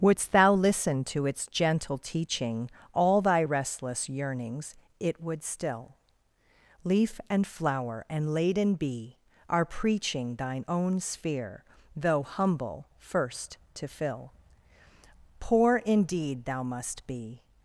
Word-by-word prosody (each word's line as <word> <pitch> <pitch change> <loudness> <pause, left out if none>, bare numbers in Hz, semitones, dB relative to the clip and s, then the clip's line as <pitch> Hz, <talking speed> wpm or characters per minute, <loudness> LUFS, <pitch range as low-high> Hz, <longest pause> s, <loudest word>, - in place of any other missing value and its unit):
Wouldst 200 +1 +5
thou 195 -1 +9
listen 195 -8 +3
to 140 0 -1
its 140 - -2
gentle 160 -5 0
teaching, 125 -6 -3 0.2
All 185 +4 +5
thy 180 -5 +5
restless 135 -5 -2
yearnings 135 0 -6 0.2
it 165 -2 -2
would 165 -2 -6
still; 135 -4 -6 0.9
Leaf 205 +5 +2
and 200 0 +2
flower 130 -10 -3
and 155 -1 -2
laden 195 +5 +2
bee 125 -7 -6 0.3
are 170 -1 +3
preaching 165 - -2
Thine 130 -1 -5
own 180 +2 0
sphere, 135 - -5 0.3
though 155 -2 +2
humble, 165 - -2
first - - -4 0.2
to - - -7
fill. - - -6 1.1
Poor 235 +1 +5
indeed 170 - +1
thou 130 0 -4
must 125 -1 -6
be 120 -2 -10
155 Hz, 120 wpm, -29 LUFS, 130-185 Hz, 1.1 s, thou